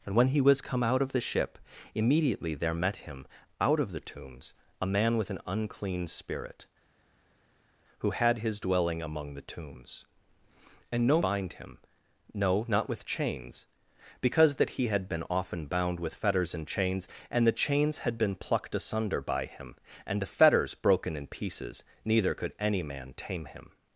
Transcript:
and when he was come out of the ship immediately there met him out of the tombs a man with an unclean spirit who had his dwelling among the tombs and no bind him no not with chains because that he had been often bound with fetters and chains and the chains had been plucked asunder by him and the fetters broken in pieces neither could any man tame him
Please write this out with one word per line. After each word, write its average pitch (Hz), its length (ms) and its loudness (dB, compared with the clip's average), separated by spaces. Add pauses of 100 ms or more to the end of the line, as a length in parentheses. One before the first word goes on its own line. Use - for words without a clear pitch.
and 98 100 -2
when 127 140 6
he 143 120 4
was 139 200 6
come 123 220 -2
out 123 180 2
of 131 100 -2
the 123 100 2
ship - 380 -2 (340)
immediately 110 600 2
there 82 180 -2
met 87 240 0
him 69 300 -12 (320)
out 143 200 2
of 110 120 -2
the 85 80 -4
tombs 67 540 -12 (280)
a 98 40 0
man 107 320 2
with 104 120 -2
an 98 160 -4
unclean 95 640 -2
spirit - 580 -8 (1300)
who 104 100 0
had 117 300 2
his 107 200 -2
dwelling 85 440 2
among 76 320 -6
the 71 60 -8
tombs - 600 -12 (880)
and 120 140 2
no 156 160 6
bind 98 320 0
him - 240 -16 (560)
no 98 340 2
not 104 220 0
with - 160 -6
chains 69 600 -6 (540)
because 147 360 4
that 135 140 2
he 123 180 0
had 98 200 0
been 82 220 -2
often 87 380 -2
bound 90 320 0
with 85 140 -2
fetters 95 400 0
and 80 140 -4
chains 95 400 -2 (220)
and 117 180 4
the 113 40 6
chains 147 480 0
had 117 180 -2
been 101 180 2
plucked - 380 -2
asunder 101 480 -2
by 67 240 -2
him 64 280 -12 (300)
and 104 160 -2
the 95 60 -2
fetters 113 480 4
broken 92 420 2
in 71 100 -6
pieces 67 560 -6 (220)
neither 104 300 2
could 82 260 -4
any 104 220 0
man 69 340 -8
tame 82 300 -6
him - 260 -16 (240)